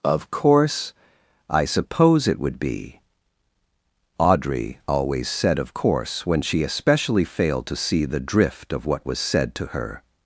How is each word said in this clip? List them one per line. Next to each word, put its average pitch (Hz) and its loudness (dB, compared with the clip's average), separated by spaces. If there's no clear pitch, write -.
"Of 76 0
course, 147 2
I 78 2
suppose 160 2
it 90 0
would 65 -4
be." 60 -6
Audrey 69 0
always 69 -2
said 80 0
"Of 64 -8
course" 69 -2
when 85 2
she 80 -2
especially 110 0
failed 73 -2
to 69 -6
see 76 0
the 69 -4
drift 78 0
of 69 -6
what 73 -2
was 65 -4
said 65 0
to - -6
her. 57 -8